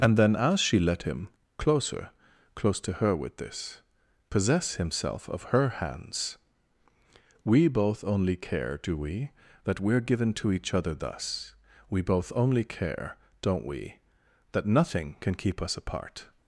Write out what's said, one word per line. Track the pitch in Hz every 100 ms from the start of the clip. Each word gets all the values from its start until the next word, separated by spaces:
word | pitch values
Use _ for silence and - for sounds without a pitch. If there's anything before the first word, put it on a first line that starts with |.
And | 113 110
then | 107
as | 104 131 196
she | - 104
let | 85 87
him, | - 64 101 _ _ -
closer, | 147 151 - - - _ _ _ _
close | - 107 95
to | -
her | 92 110
with | 85 62 -
this, | - - - - _ _ _ _ _
possess | 107 98 170 -
himself | - 85 - 69 52 -
of | - -
her | 120 135
hands: | - 80 64 - - - - _ _ _ _ _ _ _ - _ _
"We | 110 123 165
both | 120 104 110
only | 95 101 92
care, | 90 - 85 62 73
do | - 78
we, | 73 95 143 _ - -
that | - 92
we're | 98 123
given | 117 120 113
to | 107 110
each | 92 -
other | 95 85
thus? | 76 65 - - - - _ _ - -
We | 98
both | 87 92 -
only | 117 127 123
care, | 110 - 85 - - - _ _
don't | 101 92
we, | 69 69 - - _ _ _ _ _
that | 104
nothing | 104 120 165 90 76 -
can | -
keep | 90 101 -
us | - -
apart?" | - - - - - _